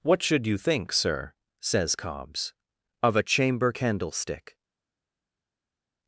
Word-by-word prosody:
"What 180 +5 +4
should 150 -9 +2
you 105 -2 +1
think, 95 - -1
sir," - - +1 0.3
says - - +1
Cobbs, 65 -2 -6 0.5
"of 120 -2 +4
a 105 - +6
chamber 125 0 +3
candlestick?" 120 -5 -4
120 Hz, 110 wpm, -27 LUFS, 105-130 Hz, 0.5 s, a